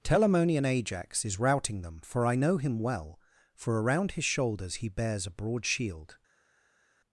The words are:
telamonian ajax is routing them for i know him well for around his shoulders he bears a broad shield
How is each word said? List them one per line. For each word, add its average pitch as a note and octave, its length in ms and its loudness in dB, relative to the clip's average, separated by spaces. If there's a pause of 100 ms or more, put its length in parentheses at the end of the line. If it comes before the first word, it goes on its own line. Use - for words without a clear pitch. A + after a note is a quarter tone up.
telamonian E3+ 600 4
ajax A#2+ 580 -2
is G2 160 -4
routing A#2+ 440 0
them D#2+ 200 -12
for A#2+ 220 0
i A#2+ 100 2
know D3+ 220 4
him C3 220 0
well G#2 400 -4 (360)
for A2+ 260 0
around C#3+ 300 2
his - 140 -4
shoulders G2+ 500 -2
he A2+ 140 -6
bears G#2 380 -2
a F#2 40 -10
broad A2 340 -4
shield E2+ 520 -4 (960)